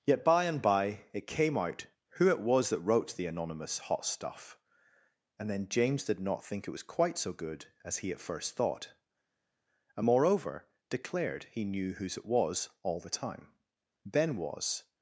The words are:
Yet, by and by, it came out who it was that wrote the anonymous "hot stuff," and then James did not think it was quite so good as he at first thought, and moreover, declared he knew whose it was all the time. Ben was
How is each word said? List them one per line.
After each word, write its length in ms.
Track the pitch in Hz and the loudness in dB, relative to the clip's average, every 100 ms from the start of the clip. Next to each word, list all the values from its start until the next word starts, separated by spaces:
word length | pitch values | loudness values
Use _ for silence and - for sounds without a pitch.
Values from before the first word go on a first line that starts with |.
Yet, 200 | - 135 | 4 4
by 200 | - 170 | 6 6
and 160 | 175 151 | 4 2
by, 440 | 107 98 101 104 - | 4 4 2 -4 -8
it 140 | 104 - | -8 -6
came 300 | - 156 131 | 0 2 2
out 280 | 85 - - _ _ | -2 -4 -14 _ _
who 140 | - 185 | 2 4
it 100 | 135 | 4
was 300 | 110 131 120 | 4 4 4
that 100 | 92 | 0
wrote 360 | 87 113 - | 4 2 2
the 120 | - 87 | -6 -4
anonymous 500 | 82 82 80 78 - | -4 -4 -6 -6 -8
"hot 240 | - 80 | -2 -2
stuff," 560 | - - 76 - - - _ _ _ _ _ _ _ - | -2 -4 -8 -10 -18 -20 _ _ _ _ _ _ _ -8
and 100 | 107 | -4
then 220 | 98 95 | -4 0
James 340 | 120 123 139 | 2 4 2
did 160 | - 92 | 0 -2
not 240 | 95 92 | 0 -2
think 240 | - 101 - | -4 -8 -8
it 100 | - | -10
was 40 | |
quite 380 | - - 170 - | -8 0 0 0
so 140 | - | -6
good 340 | 87 80 78 - _ | -6 -8 -8 -14 _
as 120 | - - | -8 -6
he 140 | 95 | -6
at 80 | - | -6
first 360 | - 78 - | -6 -6 -6
thought, 380 | - 110 - - _ _ _ _ _ _ _ _ _ _ - | -2 -2 -2 -10 _ _ _ _ _ _ _ _ _ _ -2
and 100 | |
moreover, 640 | 113 123 160 202 - 73 _ _ _ | 4 6 4 2 -2 -10 _ _ _
declared 580 | 123 - 180 139 71 - | -6 -4 -4 -4 -6 -8
he 100 | 117 | -6
knew 300 | 104 98 95 | -4 -2 -2
whose 240 | 92 95 - | -4 -6 -6
it 80 | |
was 460 | 104 120 82 92 - _ | 0 2 2 -2 -6 _
all 160 | 92 85 | -4 -4
the 100 | 90 | -6
time. 420 | - 120 - - _ _ _ _ _ | -6 -6 -10 -16 _ _ _ _ _
Ben 300 | 101 143 160 | 0 2 2
was 480 | 113 78 - - - _ _ | 0 -4 -4 -6 -8 _ _